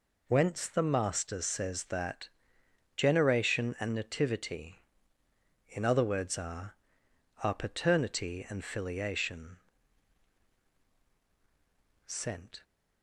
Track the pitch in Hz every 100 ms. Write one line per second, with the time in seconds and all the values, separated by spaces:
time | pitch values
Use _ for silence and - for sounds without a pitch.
0 | _ _ _ 127 175 165 - - 160 135
1 | 104 92 - 95 - - 95 90 - 92
2 | 87 - - _ _ _ _ _ _ -
3 | 139 165 143 120 113 - 120 - 110 113
4 | 104 - 139 110 - 82 78 95 _ _
5 | _ _ _ _ _ _ _ - 113 127
6 | 113 98 92 - 85 85 98 - _ _
7 | _ _ _ - 107 - 104 - 170 170
8 | 113 - 90 87 - 101 - 110 90 90
9 | 101 95 - 85 82 92 _ _ _ _
10 | _ _ _ _ _ _ _ _ _ _
11 | _ _ _ _ _ _ _ _ _ _
12 | - - - 90 92 - _ _ _ _